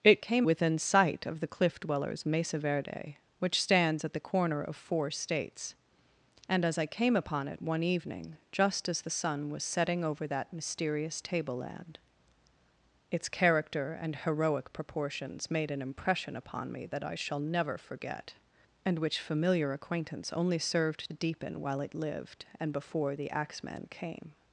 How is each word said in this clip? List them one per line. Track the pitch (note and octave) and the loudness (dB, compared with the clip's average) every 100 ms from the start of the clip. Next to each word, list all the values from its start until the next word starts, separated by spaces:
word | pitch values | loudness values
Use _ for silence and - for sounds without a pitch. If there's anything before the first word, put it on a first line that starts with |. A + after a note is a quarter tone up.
It | G#3+ G#3 | 10 8
came | - A#3+ | 6 4
within | A3+ E3 E3 D#3+ | 4 4 4 2
sight | - G3 F3 - | 4 6 6 2
of | - D#3+ | -6 -4
the | D#3+ | -6
Cliff | - F3 - | 2 2 2
Dwellers' | D#3+ C#3+ D3 - | -2 0 0 -2
Mesa | D#3 D#3+ E3+ D#3 | 0 0 0 -2
Verde, | D3 C#3+ - - D3+ - _ _ | 0 0 -2 -8 -10 -14 _ _
which | F3+ - | 0 0
stands | - F#3 E3 D#3 | 4 6 6 2
at | D#3 | -2
the | D#3 | -4
corner | - F#3+ E3+ D3 | 0 2 2 0
of | - | -2
four | - - E3 D3 | -8 -2 0 0
States, | - - D#3+ G2+ - - - _ _ _ _ _ _ - | -4 -2 -2 -2 -8 -12 -12 _ _ _ _ _ _ 0
and | F#3 | 2
as | E3+ D#3+ | 4 2
I | D#3 | -2
came | - B3 | 2 4
upon | A3 - D3 C#3 | 4 2 -2 -2
it | - | -4
one | D#3+ D#3+ | -2 0
evening | E3+ F3+ - F2+ E3 D#3 _ | 2 0 -2 -8 -10 -14 _
just | - G3 - - | 2 2 2 -2
as | E3 | -4
the | - | -4
sun | - E3+ C#3+ D3 | -2 -2 -2 -2
was | D3 | -4
setting | - - E3+ F3 | -2 0 2 2
over | D#3+ D3 D3+ | 0 -2 -2
that | C#3 - | -2 -4
mysterious | E3 - - D#3 D3+ D#3 - | -8 -8 -2 -2 0 -4 -6
tableland, | - F3 D3 B2 - - E3+ D3+ _ _ _ _ _ _ _ _ _ _ _ | -2 -2 -2 -4 -6 -10 -14 -18 _ _ _ _ _ _ _ _ _ _ _
its | E3+ - | -4 -4
character | - F3+ D#3 - D#3 C3+ E3 | 4 6 6 2 -4 -4 -4
and | E3 C#3+ | -6 -2
heroic | E3+ D3+ D#3+ C#3+ - | -2 2 2 0 -4
proportions | - - D#3+ C#3+ - C3+ - - | -12 -8 -4 -4 -6 -8 -8 -4
made | D#3+ D3+ | -2 -2
an | C#3+ | -4
impression | C3 - - F3+ - | -6 -4 0 0 -2
upon | A#2+ - - B2+ | -10 -8 -8 -6
me | B2 B2+ | -8 -6
that | C#3 | -6
I | D3+ | -6
shall | D#3 - C#3+ | -6 -4 -4
never | D3 F3 D3 - | 0 0 -2 -4
forget, | - B2+ - - - - _ _ _ _ | -8 -10 -8 -8 -10 -20 _ _ _ _
and | F#3+ E3 | -2 0
which | D#3 - | 0 -2
familiar | - D3+ E3+ F3+ C#3+ | -2 2 4 4 2
acquaintance | C#3 - E3+ D#3 A2+ - | -2 -4 -4 -4 -6 -4
only | - F3+ E3 | 0 2 2
served | - E3+ D#3+ D3+ - | 2 2 2 -2 -10
deepen | D#3 E3 D#3+ - D3 | -2 -2 -2 -6 -4
while | D3 C#3 | -4 -2
it | C#3+ | -4
lived | D#3+ D#3 - - - - - | -4 -4 -4 -8 -16 -20 -6
and | D#3 | -4
before | C#3+ - D#3+ C#3 | -4 -4 -2 -2
the | C#3+ C#3 | -2 -4
axeman | D3+ D3+ - - - - | -2 -4 -8 -10 -10 -10
came. | - E3 - D#3 - _ | -10 -10 -10 -14 -20 _